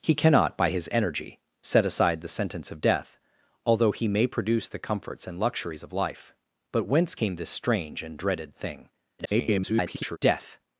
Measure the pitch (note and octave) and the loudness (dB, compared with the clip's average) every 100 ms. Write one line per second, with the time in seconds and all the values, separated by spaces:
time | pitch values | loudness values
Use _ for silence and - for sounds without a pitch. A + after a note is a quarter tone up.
0 | - D3 D#3+ C3+ D#2 - E2+ F2 - A#2 | 2 4 6 6 4 2 0 0 0 0
1 | G2 D#2 - - _ _ - A#2 F#2+ - | 0 -2 -8 -16 _ _ 2 4 4 2
2 | F#2 E2 E2 - F#2+ F2 D2+ D#2+ A2+ E2 | 2 2 -2 -2 -2 -4 -8 -2 0 0
3 | - _ _ _ _ _ - A2 A2+ - | -4 _ _ _ _ _ 0 4 2 2
4 | A2 G2+ B2 - G#2 A#2 - F#2+ - G#2 | 0 2 0 0 0 0 -2 -10 -4 -6
5 | - B1+ - F2 A2+ - F2 D#2+ D#2+ F#2 | -6 -8 -8 -2 -2 -2 -6 -8 -6 -2
6 | F2 C2+ - _ _ _ _ A#2 F#2+ C#3+ | -2 -4 -20 _ _ _ _ -2 2 2
7 | F3 - G#2+ E2+ E2 - - A2 D#2 C#2+ | 2 0 -2 -2 -4 -2 0 0 -2 -10
8 | D#2+ D2+ G2 E2+ D2+ _ - C#2+ - _ | -10 -4 -2 -2 -6 _ -10 -10 -18 _
9 | _ _ - G#2+ D2+ G2 F#2 A2 F2+ - | _ _ -2 0 2 0 2 0 -2 -4
10 | - E2+ - - - - _ | -6 0 2 2 -6 -20 _